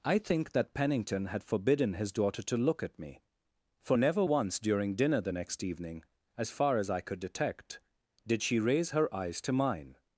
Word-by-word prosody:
I 180 +8 +4
think 180 -7 -1
that - - +1
Pennington 120 -9 0
had 105 +1 -5
forbidden 110 +2 +2
his 105 +1 -3
daughter 100 -1 0
to 125 - -2
look 130 +7 +2
at - - -7
me, 70 -4 -13 0.6
for - - +2
never 165 - +4
once 145 - +2
during 100 -2 +1
dinner 140 +8 +3
the 95 - -3
next 90 -1 -5
evening, 85 -3 -7 0.3
as 115 -1 -3
far 140 0 +2
as 100 -1 -1
I 90 -2 0
could 95 0 -8
detect, 95 -1 -5 0.5
did 115 -1 +1
she 120 - +2
raise 140 +10 +2
her 155 +1 +1
eyes 90 -3 -4
to 135 - -2
mine. 110 - 0
110 Hz, 195 wpm, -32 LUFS, 95-140 Hz, 0.6 s, I